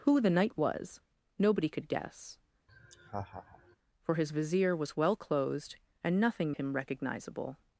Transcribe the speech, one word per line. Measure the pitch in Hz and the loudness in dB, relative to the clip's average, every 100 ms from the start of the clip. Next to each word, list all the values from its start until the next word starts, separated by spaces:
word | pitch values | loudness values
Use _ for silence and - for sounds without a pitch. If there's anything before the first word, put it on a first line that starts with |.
Who | - 285 | 4 4
the | 208 | 4
Knight | 170 214 - | 4 2 2
was? | 147 - - - _ _ _ - | 0 -2 -8 -16 _ _ _ 0
Nobody | 202 196 156 | 2 4 0
could | - 151 | -4 -4
guess, | - - - - - _ _ _ - - - - 104 98 92 - - - _ _ _ | -4 -6 -14 -20 -20 _ _ _ -20 -20 -20 -10 -8 -8 -12 -18 -20 -20 _ _ _
for | - | -4
his | 165 151 | -2 0
Vizier | 151 156 185 185 170 | -2 0 2 2 0
was | 147 | -2
well | - 160 220 | 2 2 0
closed, | - 147 135 143 - - _ _ | 0 0 0 -2 -8 -20 _ _
and | 165 185 | 0 2
nothing | 233 - 156 | 2 0 -4
him | 143 139 | -2 -4
recognizable. | 139 135 135 131 120 - 117 131 135 _ | -4 -4 -6 -4 -6 -8 -8 -8 -10 _